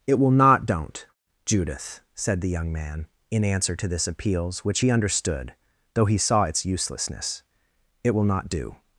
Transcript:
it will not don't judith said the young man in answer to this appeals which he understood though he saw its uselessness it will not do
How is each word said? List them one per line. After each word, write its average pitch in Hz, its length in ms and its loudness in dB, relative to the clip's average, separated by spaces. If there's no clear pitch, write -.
it 135 80 6
will 131 160 4
not 135 360 6
don't 87 400 -4
judith 82 540 -4
said 95 260 -2
the 92 80 -2
young 82 220 -2
man 78 360 -6
in 110 140 2
answer 95 320 0
to 101 120 -6
this 85 200 -2
appeals 90 520 -2
which 104 200 -2
he 127 140 2
understood 92 640 -2
though 113 120 4
he 101 120 2
saw 104 260 2
its 87 220 -4
uselessness - 800 -6
it 120 80 2
will 104 140 2
not 95 260 0
do 67 280 -6